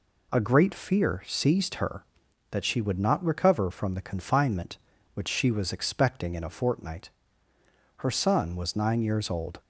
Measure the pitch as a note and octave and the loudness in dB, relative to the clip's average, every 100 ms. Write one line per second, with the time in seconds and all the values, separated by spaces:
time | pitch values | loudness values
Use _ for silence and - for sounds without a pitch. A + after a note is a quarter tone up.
0 | _ _ _ B2+ G#2 A#2 A2+ - - G#3 | _ _ _ -2 6 6 6 0 -2 0
1 | C#3+ F#2+ - - C3+ F#3 F3+ - - F2 | 2 -2 -6 0 2 2 -2 -4 -4 -4
2 | _ _ _ _ _ G#2 - A#2+ G2+ F#2 | _ _ _ _ _ -4 -2 -2 -2 0
3 | G#2 D#3 F3 D#3 F#3+ - F#2+ - G2+ F#2 | 0 0 0 2 4 4 0 -2 -4 -4
4 | - F#2+ - C3+ C#3+ F#2+ - - _ _ | -4 -8 2 2 2 0 -4 -14 _ _
5 | _ - F#2+ - B2+ G#2+ F#2 - - - | _ -6 -4 0 2 2 -2 -4 -6 2
6 | C3 - F2 E2+ D#2+ - B2 - E2 E2 | 2 2 -6 -4 -6 -2 -2 -2 -6 -10
7 | - _ _ _ _ _ _ _ _ _ | -14 _ _ _ _ _ _ _ _ _
8 | C3+ - G3 F#3+ E2+ F2 F2 G#2 G#2+ A#2 | -2 0 2 2 0 -4 -4 0 2 2
9 | G#2+ A2 G#2 F2 E2+ - | 0 -2 -2 -4 -4 -10